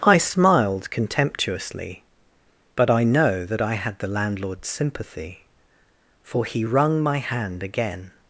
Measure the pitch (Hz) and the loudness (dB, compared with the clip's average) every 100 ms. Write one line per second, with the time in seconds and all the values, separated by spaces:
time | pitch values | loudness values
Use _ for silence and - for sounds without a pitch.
0 | - 180 - 185 185 170 104 95 - - | 6 4 4 4 6 6 4 -2 -4 -4
1 | 107 - 110 - - 90 - 90 90 92 | -2 0 0 -2 -4 -4 -8 -10 -12 -12
2 | _ _ _ _ _ _ _ - 123 117 | _ _ _ _ _ _ _ 0 4 4
3 | 117 139 147 92 87 110 110 110 107 98 | 4 4 4 0 -4 -2 -2 -2 -4 -6
4 | 95 104 104 101 95 92 - - 147 - | -4 -2 -2 -2 -6 -6 -10 -4 -4 -4
5 | 107 - 82 92 _ _ _ _ _ _ | -10 -10 -12 -14 _ _ _ _ _ _
6 | _ _ - 127 110 117 110 131 151 156 | _ _ -4 -4 -2 -4 0 2 2 2
7 | 151 143 - 120 101 90 98 110 110 90 | 0 -2 -4 -4 -4 -6 -6 -4 -4 -6
8 | 92 _ | -14 _